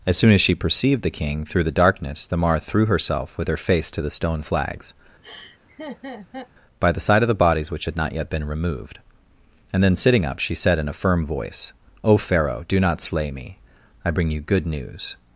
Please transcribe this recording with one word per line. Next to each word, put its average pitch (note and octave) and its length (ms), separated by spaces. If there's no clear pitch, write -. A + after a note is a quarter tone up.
As F#2 120
soon A2+ 140
as G2 100
she F2+ 140
perceived B2 480
the E2 80
King D2+ 340
through F2 200
the D#2 80
darkness, F2 540
Thamar E2+ 320
threw G#2+ 280
herself D#2 500
with E2 120
her D#2 100
face E2+ 320
to - 120
the D2 80
stone D#2+ 320
flags, - 520
by F2 100
the E2 100
side G#2+ 220
of A#2 60
the A#2 60
bodies E2 360
which D#2+ 160
had D#2+ 120
not D#2+ 160
yet D2+ 180
been D2+ 160
removed, D2+ 540
and F#2 120
then F#2 120
sitting A#2+ 280
up, C2 140
she - 160
said E2+ 240
in D2+ 100
a C#2+ 60
firm F2 320
voice, C2+ 480
"O G#2+ 140
Pharaoh, D2+ 520
do F#2+ 120
not F2+ 220
slay D#2 280
me, C2+ 280
I F2 100
bring E2 180
you D2+ 100
good E2 260
news." - 500